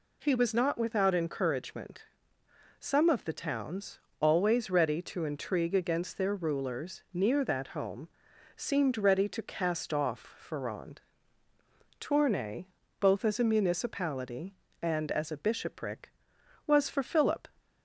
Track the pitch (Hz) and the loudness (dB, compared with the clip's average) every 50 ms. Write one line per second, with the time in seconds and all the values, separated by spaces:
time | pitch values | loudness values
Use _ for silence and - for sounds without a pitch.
0 | _ _ _ _ - 302 269 220 247 226 - 226 254 277 - - 226 226 - 214 | _ _ _ _ 0 0 2 2 2 2 2 0 0 0 0 0 -2 0 2 2
1 | 196 190 180 175 170 165 - - 202 165 143 127 - - - - 95 - - - | 2 4 4 2 0 -2 -2 0 0 0 0 -2 -4 -8 -10 -10 -12 -10 -14 -18
2 | - _ _ _ _ _ _ _ _ _ _ _ - - _ _ - - - 285 | -20 _ _ _ _ _ _ _ _ _ _ _ -20 -20 _ _ -6 0 2 4
3 | 320 339 277 202 - - 156 - - 156 127 113 104 110 170 196 - - - _ | 4 4 4 2 0 -6 -6 -4 -4 -4 -4 -4 -4 -6 -6 -8 -8 -10 -16 _
4 | _ _ _ _ 151 156 156 175 196 214 226 247 220 - 185 180 165 151 151 165 | _ _ _ _ 4 4 4 4 4 4 2 2 0 2 4 4 4 4 2 -2
5 | - - - 185 165 147 147 143 - - 185 175 170 170 185 190 170 - 165 170 | -4 -6 -6 -4 -2 -2 -4 -6 -4 -2 0 0 0 2 0 0 2 2 0 0
6 | 175 - - - 185 196 208 190 170 160 147 139 135 131 120 123 156 180 - - | -2 -4 -4 -2 -2 -2 -2 -2 -2 -2 0 0 -2 -2 -4 -4 -6 -8 -12 -14
7 | _ _ - 175 185 226 277 294 269 - 139 131 139 - - 160 123 101 98 110 | _ _ -2 0 2 2 2 2 2 0 0 -2 -2 -4 -6 -6 -4 -4 -6 -8
8 | 156 - _ _ _ _ _ - - - - - - - 277 285 285 269 247 220 | -12 -14 _ _ _ _ _ -20 -20 -20 -16 -12 -4 0 2 2 4 2 2 4
9 | 196 202 190 185 196 202 - - - - - - 190 180 170 - - - 156 147 | 4 4 4 4 2 0 -2 -8 -8 -8 -6 -2 -2 0 0 -2 -4 -2 0 0
10 | 143 131 110 - - - - - - - 160 143 131 117 107 90 67 - - - | 0 0 -2 -4 -12 -20 -20 -20 -10 -8 -6 -4 -4 -4 -6 -6 -10 -14 -16 -18
11 | _ _ _ _ _ _ _ _ _ _ _ _ _ _ _ _ _ _ _ _ | _ _ _ _ _ _ _ _ _ _ _ _ _ _ _ _ _ _ _ _
12 | - - 285 294 294 269 202 139 110 104 107 143 180 _ _ _ _ _ _ _ | -4 0 2 2 4 2 2 0 -2 -4 -6 -8 -10 _ _ _ _ _ _ _
13 | - 190 196 202 - 214 202 - 240 226 220 214 202 175 175 - - - - - | 4 4 4 4 2 -2 0 2 0 2 2 2 2 2 0 0 -4 -6 -4 -4
14 | 190 160 143 131 127 123 120 127 165 196 - _ _ _ _ _ - 170 160 156 | -4 -4 -2 -4 -6 -6 -8 -8 -8 -10 -14 _ _ _ _ _ -4 -2 -2 -2
15 | 156 - - 143 156 - 156 135 - 127 117 - - 120 _ - - 104 107 - | -2 -2 -2 -2 -2 -4 -8 -2 -2 -2 -2 0 -6 -8 _ -6 -6 -6 -6 -8
16 | - _ _ _ _ _ _ _ _ _ - _ _ - 294 294 285 - - 285 | -14 _ _ _ _ _ _ _ _ _ -20 _ _ 4 4 4 4 2 -2 -4
17 | 254 - - 320 285 202 - - - - _ _ _ _ _ _ | -4 0 0 2 2 2 0 -2 -8 -20 _ _ _ _ _ _